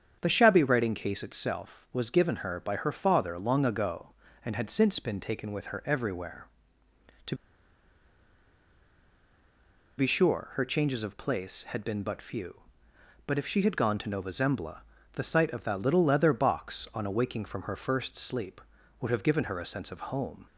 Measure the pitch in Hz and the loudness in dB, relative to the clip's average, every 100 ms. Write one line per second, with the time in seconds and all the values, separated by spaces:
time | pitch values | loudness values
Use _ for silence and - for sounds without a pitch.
0 | _ _ 170 - 220 185 135 120 117 104 | _ _ 0 8 8 8 6 4 4 0
1 | 101 98 101 - 120 90 92 - _ 127 | -2 -4 -2 0 0 -2 -8 -20 _ -4
2 | 113 175 170 110 98 87 101 101 151 - | 2 2 2 -2 -6 -6 -4 -2 -4 -2
3 | 196 165 92 87 104 139 135 107 101 85 | 2 2 2 -4 0 2 2 0 -2 -4
4 | - _ - - 123 101 117 - 220 - | -12 _ -20 -12 -6 -4 -2 2 2 2
5 | - 98 - 107 107 101 - 101 - 143 | -2 -4 -4 -6 -4 -6 -6 -8 -2 0
6 | 113 87 87 - - _ _ _ _ _ | 0 -2 -8 -10 -20 _ _ _ _ _
7 | - _ - 131 _ _ _ _ _ _ | -20 _ -8 -8 _ _ _ _ _ _
8 | _ _ _ _ _ _ _ _ _ _ | _ _ _ _ _ _ _ _ _ _
9 | _ _ _ _ _ _ _ _ _ - | _ _ _ _ _ _ _ _ _ -2
10 | 131 - 180 90 - - 127 156 147 127 | 0 4 4 4 -4 -4 -2 0 0 0
11 | 107 - - 110 92 - - 117 104 104 | -4 -6 -4 -4 -4 -6 -6 -6 -4 -4
12 | 101 98 - 117 87 - - _ - _ | -4 -6 -8 -8 -8 -14 -20 _ -20 _
13 | - - - 143 - 202 196 - 113 104 | -20 -16 -4 -2 0 2 2 2 0 0
14 | 110 101 92 90 135 120 80 - - - | -4 -4 -4 0 2 2 -2 -10 -20 -20
15 | _ - 131 160 165 113 - 98 117 175 | _ -6 0 2 2 -2 -4 0 2 4
16 | 160 143 160 120 131 85 - - - 113 | 4 6 4 6 2 2 -4 -8 -6 -6
17 | 101 101 127 117 101 98 92 98 - 131 | -2 0 0 -2 -6 -8 -6 -6 -2 -2
18 | - - - 123 95 - - _ _ _ | -2 -6 -4 -4 -6 -10 -20 _ _ _
19 | 113 117 151 151 110 92 85 101 - 90 | -2 2 2 2 0 -4 -4 -4 -6 -8
20 | - 135 98 76 - | -6 -4 -6 -8 -20